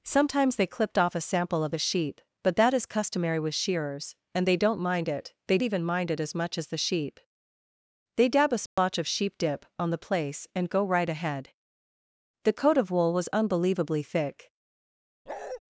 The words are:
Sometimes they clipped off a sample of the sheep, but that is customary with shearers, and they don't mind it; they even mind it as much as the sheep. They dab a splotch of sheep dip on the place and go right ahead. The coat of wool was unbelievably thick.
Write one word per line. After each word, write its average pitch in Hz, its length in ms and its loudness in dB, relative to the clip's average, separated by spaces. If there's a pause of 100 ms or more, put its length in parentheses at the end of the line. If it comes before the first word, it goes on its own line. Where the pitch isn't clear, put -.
Sometimes 277 520 2
they 190 120 2
clipped - 300 -2
off 175 180 2
a 170 60 -2
sample 175 420 -2
of 151 100 -2
the 160 80 -4
sheep, 160 420 -2 (200)
but 180 140 0
that 233 180 4
is 254 120 0
customary 170 540 -2
with 156 140 -4
shearers, 147 640 -4 (180)
and 185 140 0
they 185 80 4
don't 208 240 2
mind 175 300 -2
it; - 240 -6 (140)
they 190 140 4
even 196 240 0
mind 175 240 -2
it 156 100 -2
as 151 140 -6
much 170 240 -4
as 160 100 -8
the 160 100 -6
sheep. 151 400 -4 (1000)
They 247 120 6
dab 277 240 4
a 226 60 0
splotch - 400 0
of 160 100 -4
sheep - 300 -2
dip 151 260 -2 (140)
on 170 120 -2
the 165 80 0
place 156 560 -4
and 180 140 -2
go 196 160 0
right 175 240 2
ahead. 151 420 -6 (920)
The 214 80 4
coat 302 240 4
of 202 140 2
wool 175 240 2
was 180 180 -2
unbelievably 180 680 0
thick. - 500 -6 (1300)